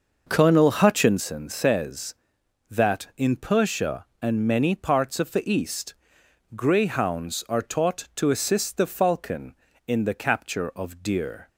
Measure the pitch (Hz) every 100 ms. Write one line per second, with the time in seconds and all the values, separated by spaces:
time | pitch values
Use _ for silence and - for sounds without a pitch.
0 | _ _ _ - 160 160 151 - 208 -
1 | 120 98 - 76 76 - 139 101 73 65
2 | - - _ _ _ _ _ 104 110 95
3 | - - 131 123 - 214 214 - 82 64
4 | - _ 117 110 110 113 151 190 - 139
5 | 131 - 160 202 - 202 - - - -
6 | _ _ _ _ _ 110 127 190 208 127
7 | 98 85 82 - - 117 - - 165 -
8 | - - 151 135 - 202 - - 180 -
9 | 185 170 - 78 127 _ _ _ - 117
10 | 104 101 135 120 - 101 85 - 92 87
11 | 95 95 71 55 -